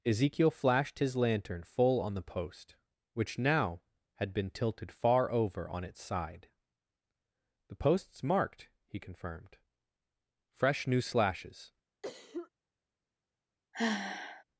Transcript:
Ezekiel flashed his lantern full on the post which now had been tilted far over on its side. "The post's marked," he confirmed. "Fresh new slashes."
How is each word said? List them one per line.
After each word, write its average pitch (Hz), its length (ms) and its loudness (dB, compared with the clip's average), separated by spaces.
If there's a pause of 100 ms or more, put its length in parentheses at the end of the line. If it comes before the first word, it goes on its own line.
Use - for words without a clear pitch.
Ezekiel 139 440 4
flashed 131 500 0
his 131 160 0
lantern 110 480 0
full 123 400 2
on 104 140 -4
the 92 80 -4
post - 540 -8 (380)
which 113 220 -2
now 120 440 0 (340)
had 98 180 -4
been 98 160 0
tilted - 440 -4
far 123 360 2
over 98 400 0
on 90 140 -6
its - 180 -12
side. 82 460 -6 (1200)
"The - 80 -14
post's - 480 0
marked," - 460 -2 (180)
he 101 140 -10
confirmed. 90 580 -12 (920)
"Fresh - 340 0
new 127 140 2
slashes." - 720 -2 (2750)